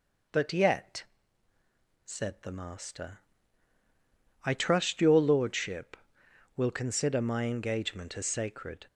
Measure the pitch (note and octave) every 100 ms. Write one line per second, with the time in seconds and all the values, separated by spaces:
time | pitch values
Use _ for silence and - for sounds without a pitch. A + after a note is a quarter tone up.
0 | _ _ _ D3+ D3 E3 F#3+ E2+ - -
1 | - _ _ _ _ _ _ _ _ _
2 | - - G2+ F#2 - F#2 F2+ F2 - -
3 | E2+ G2 _ _ _ _ _ _ _ _
4 | _ _ _ _ C3+ C3 - F3 - -
5 | D#3+ D#3 D3 C#3+ B2 - - F2 - -
6 | _ _ _ - _ - B2 - B2+ -
7 | D3 C3 A#2 A#2 A#2 A#2+ A2+ A2 G#2 F#2+
8 | E2+ - - - A2 - - E2 -